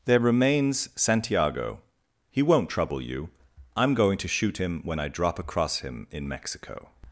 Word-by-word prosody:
There 120 -1 +6
remains 135 +3 +3
Santiago. 110 - +1 0.5
He 135 - +1
won't 160 0 +4
trouble 70 -2 -2
you. 65 +6 -7 0.5
I'm 130 +4 +4
going 100 -5 +4
to 95 - -5
shoot 105 +3 0
him 85 -4 -4
when 80 -3 -4
I 75 - -2
drop 70 - -2
across - - -1
him 65 -3 -10
in 70 -2 -8
Mexico." 65 - -9
100 Hz, 160 wpm, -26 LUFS, -, 0.5 s, There